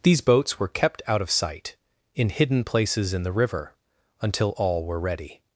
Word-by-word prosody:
These 175 Hz, -5 st, +6 dB
boats 125 Hz, +4 st, +4 dB
were 100 Hz, -, -1 dB
kept 155 Hz, +11 st, 0 dB
out 105 Hz, -2 st, +1 dB
of 95 Hz, -, -6 dB
sight, -, -, -1 dB, 0.4 s
in 120 Hz, -4 st, +1 dB
hidden 135 Hz, 0 st, +2 dB
places 110 Hz, -4 st, 0 dB
in 95 Hz, -, -2 dB
the 90 Hz, 0 st, -3 dB
river, 95 Hz, -7 st, -1 dB, 0.4 s
until 105 Hz, 0 st, 0 dB
all 90 Hz, -5 st, 0 dB
were 85 Hz, 0 st, -5 dB
ready. 90 Hz, 0 st, -6 dB
105 Hz, 185 wpm, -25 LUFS, 90-125 Hz, 0.4 s, These